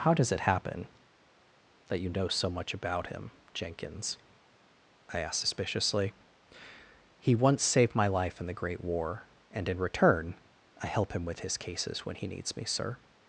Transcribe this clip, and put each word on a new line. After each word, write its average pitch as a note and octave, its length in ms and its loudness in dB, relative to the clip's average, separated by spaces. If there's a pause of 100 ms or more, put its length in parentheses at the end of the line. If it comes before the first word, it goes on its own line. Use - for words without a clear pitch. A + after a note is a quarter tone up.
"How E3 140 6
does C#3+ 160 4
it - 180 2
happen - 380 0 (1000)
that F#2 100 -2
you F#2 100 -2
know F#2 180 0
so - 220 0
much F2 240 -6
about F2+ 340 -4
him, - 220 -10 (240)
Jenkins?" - 640 -8 (920)
I - 120 -4
asked D#2+ 200 -2
suspiciously. G2+ 760 0 (1080)
"He B2 160 6
once C3+ 260 6
saved - 320 4
my G#2 140 4
life F#2 320 0
in F2 80 -4
the F2 120 -8
Great F2 220 -4
War, E2+ 460 -4 (240)
and G2+ 160 -4
in F2+ 100 -2
return F2+ 560 4 (480)
I E2+ 60 -4
help G#2 240 0
him F2 120 -4
with E2+ 160 -6
his - 160 -4
cases - 440 -8
when F#2+ 160 -10
he G2 100 -8
needs F#2 300 -8
me, - 80 -8
sir." - 320 -4 (320)